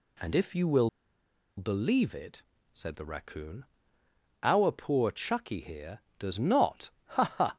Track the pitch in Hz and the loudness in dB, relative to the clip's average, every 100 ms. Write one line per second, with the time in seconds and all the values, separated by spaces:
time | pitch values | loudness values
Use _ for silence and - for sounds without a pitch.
0 | _ - 90 87 - 175 175 139 117 _ | _ -10 -2 0 0 0 4 4 4 _
1 | _ _ _ _ _ - 95 101 131 262 | _ _ _ _ _ -8 -2 0 2 2
2 | 151 71 76 - _ _ _ - 82 76 | 0 -4 -12 -16 _ _ _ -10 -8 -8
3 | 76 76 - 78 78 104 135 _ _ _ | -8 -8 -8 -10 -10 -12 -16 _ _ _
4 | _ _ _ _ 120 190 190 - - 139 | _ _ _ _ 2 4 2 0 0 2
5 | 110 - - 233 - 92 - 78 76 101 | 2 0 -4 -4 -2 -8 -6 -12 -10 -14
6 | _ _ 98 98 147 269 90 - - _ | _ _ -6 -2 2 4 4 0 -18 _
7 | _ - - - 170 | _ 2 2 2 2